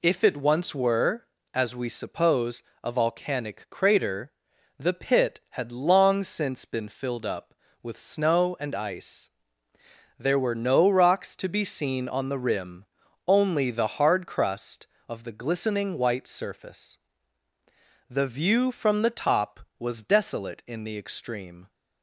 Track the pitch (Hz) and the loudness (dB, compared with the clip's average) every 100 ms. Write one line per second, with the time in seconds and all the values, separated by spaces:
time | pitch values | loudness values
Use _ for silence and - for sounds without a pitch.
0 | 175 - 214 143 143 156 175 143 123 113 | 2 4 2 2 0 2 0 0 2 2
1 | 143 233 _ _ _ 131 123 123 120 - | 0 -2 _ _ _ -4 -2 -2 -4 -4
2 | 110 - 170 135 120 117 _ _ 120 120 | -6 0 2 2 0 -6 _ _ -4 0
3 | 117 - - 135 110 - - - 196 208 | -2 -2 -6 -4 -6 -12 -20 0 2 2
4 | 110 95 127 _ _ _ _ _ 151 180 | 0 -4 -10 _ _ _ _ _ -4 -4
5 | - 240 123 - _ - 117 123 147 190 | 2 2 2 -2 _ -8 -8 -4 4 6
6 | 196 196 190 - 143 127 - 113 104 - | 6 4 -2 -2 -2 -4 -6 -6 -6 -8
7 | 131 120 107 87 _ _ _ _ 120 110 | -6 -4 -4 -6 _ _ _ _ -12 -6
8 | - - 156 170 180 180 147 101 107 90 | -6 0 2 4 2 -2 -6 -4 -4 -6
9 | - - - _ _ _ _ _ _ - | -8 -8 -12 _ _ _ _ _ _ -20
10 | _ _ 127 139 127 117 120 139 190 190 | _ _ 0 2 0 -2 2 4 6 6
11 | 175 190 - - 185 165 202 - 139 131 | 4 4 -2 -4 -2 -2 0 0 0 -2
12 | 127 131 135 139 123 104 90 90 - _ | -2 -4 -2 -2 0 0 -2 -14 -18 _
13 | _ _ - 202 202 156 131 113 110 - | _ _ 4 4 4 2 0 0 -2 2
14 | 147 185 180 - 104 98 - - - _ | 2 2 -2 0 0 0 -6 -8 -12 _
15 | - 117 117 107 123 175 226 202 202 160 | -12 -10 -10 -6 -2 0 0 0 -2 0
16 | 123 120 - - 107 92 90 - - - | 0 0 -4 -6 -6 -8 -14 -14 -16 -18
17 | _ _ _ _ _ _ _ _ _ _ | _ _ _ _ _ _ _ _ _ _
18 | _ 127 139 123 175 233 254 - 214 208 | _ -2 -2 0 2 4 2 0 0 2
19 | 226 - - 117 104 - - _ 120 117 | 0 0 2 2 0 -8 -20 _ -6 -6
20 | 107 208 - 120 95 87 - 113 110 107 | 2 2 2 -4 -6 -10 -10 -8 -6 -8
21 | - - - 107 92 87 92 _ _ _ | -4 -6 -4 -10 -10 -16 -20 _ _ _